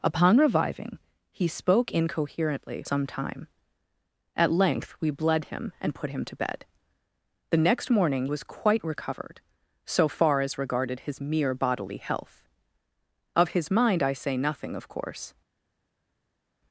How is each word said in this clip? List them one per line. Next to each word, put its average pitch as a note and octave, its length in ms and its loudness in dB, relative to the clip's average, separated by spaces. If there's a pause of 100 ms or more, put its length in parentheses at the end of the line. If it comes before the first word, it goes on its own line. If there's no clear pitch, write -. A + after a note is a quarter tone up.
Upon F3 340 6
reviving A3+ 600 2 (320)
he F3 160 -2
spoke G#3 440 2
incoherently D#3 920 -2
some C#3+ 240 0
time. - 420 -8 (880)
At E3 160 4
length F3 480 0
we D#3 100 2
bled D#3+ 360 0
him - 340 -8
and - 140 -2
put D3+ 160 -6
him D3+ 160 -6
to - 100 -12
bed. - 300 -6 (840)
The E3 80 2
next E3 320 2
morning D3 360 2
was C#3+ 180 -6
quite - 400 -2
recovered, - 580 -8 (440)
so - 220 4
far D3 340 2
as C#3 160 -4
regarded B2+ 440 -2
his - 200 -8
mere C#3+ 320 0
bodily A#2+ 440 -2
health. - 500 -8 (880)
Of F3 140 6
his E3+ 200 -2
mind G#3 320 2
I C#3 120 2
say C3+ 240 -4
nothing, C#3 380 -4
of F#2+ 120 -10
course. - 480 -10 (1400)